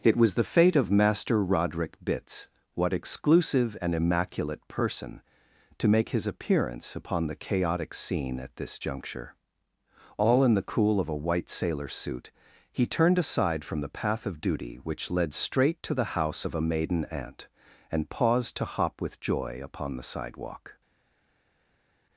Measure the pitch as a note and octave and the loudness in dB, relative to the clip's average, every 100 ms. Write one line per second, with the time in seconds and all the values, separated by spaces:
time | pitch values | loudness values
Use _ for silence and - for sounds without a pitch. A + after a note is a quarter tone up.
0 | A#2 A2 A2+ G#2 A2 - F3+ E3+ F#2 G2+ | 6 6 4 4 2 6 6 4 4 4
1 | G#2 G2+ - A2 F#2 F2 E2+ E2 D#2+ - | 4 2 0 2 4 2 2 -2 -4 -4
2 | F2 C#2 - - - _ _ - F2 F2+ | -2 -2 -4 -14 -14 _ _ -2 0 0
3 | - - D3 E3+ E3 C3 A#2+ G#2 F2 E2 | -4 -4 4 4 6 0 0 -2 0 2
4 | E2+ F2 F2+ - D2+ D2+ _ - A2+ - | 2 2 0 -4 -4 -6 _ -2 -2 -2
5 | A#1+ A1+ _ _ _ _ _ _ A2 A2 | -10 -12 _ _ _ _ _ _ 4 4
6 | A2+ A#2 G2 - - F#3 C#2+ A#1+ - - | 2 -2 -2 -6 0 2 2 -4 -10 -12
7 | - F2 D#2+ - - G2 F2 F2 D#2 - | -4 -2 -2 -4 -2 0 0 -2 -4 -6
8 | - E2 C2 B1+ C2 - C#2+ - - C2+ | -4 -4 -2 -6 -8 -8 -10 -6 -6 -6
9 | - - A#1+ _ _ _ _ _ _ _ | -8 -12 -12 _ _ _ _ _ _ _
10 | - - G#2+ B2 C3 G#2 - - G#2+ G#2 | -16 0 4 6 6 4 2 2 2 2
11 | D#2 D2+ D#2 F2 - - F#2 D2 C#2+ - | 0 -2 0 -2 -2 -4 -2 -2 -6 -8
12 | - B1+ - _ _ _ _ - B2 - | -6 -8 -10 _ _ _ _ -2 -2 2
13 | E3 F3+ - - F#2 D#2 - D#2 C#2+ - | 4 4 0 0 0 -2 -4 -4 -4 -4
14 | G#2+ A2 G#2+ D#2+ G2 D#2 A#1+ A#1 D#2 D2+ | -4 -2 -4 -4 -2 -2 -4 -8 -6 -6
15 | - F2+ E2 - - C3 C#3 E3+ - C3 | -2 -2 -2 -2 -2 2 2 0 -6 -4
16 | A2 - D#2 D#2 F2 D#2+ E2 D#2+ D#2+ E2+ | -2 0 -2 -2 -4 -2 0 0 0 -2
17 | D2+ D#2 A#1+ - - _ _ - _ D#2+ | -2 -6 -8 -14 -20 _ _ -20 _ -4
18 | D#2 - A#2 A#2+ B2 - A2 - E2+ - | -4 0 2 2 -2 -6 -6 0 -2 -2
19 | F2+ - - D#2 B1 B1 C2+ - C#2+ B1+ | -8 -6 -2 -2 -2 -8 -10 -6 -6 -6
20 | - - A#1+ D2 A1+ - - - _ _ | -6 -8 -8 -10 -12 -12 -18 -20 _ _
21 | _ _ _ _ _ _ _ _ _ _ | _ _ _ _ _ _ _ _ _ _
22 | _ | _